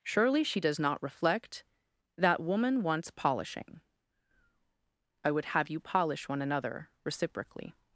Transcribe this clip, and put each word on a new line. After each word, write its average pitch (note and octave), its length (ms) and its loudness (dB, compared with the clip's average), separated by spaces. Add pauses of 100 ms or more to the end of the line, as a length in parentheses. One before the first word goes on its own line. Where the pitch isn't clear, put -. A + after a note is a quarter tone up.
Surely C4 400 4
she D4+ 160 -2
does D3+ 200 0
not D3 240 0
reflect, E3 600 -2 (540)
that F3 240 4
woman A3+ 420 0
wants D#3+ 280 0
polishing. - 720 -2 (1400)
I D3+ 80 2
would D3 140 -2
have D#3 240 0
you D#3 100 -4
polish D#3+ 480 -2
one C#3 140 -2
another C#3 480 -2 (140)
reciprocally. - 720 -6 (200)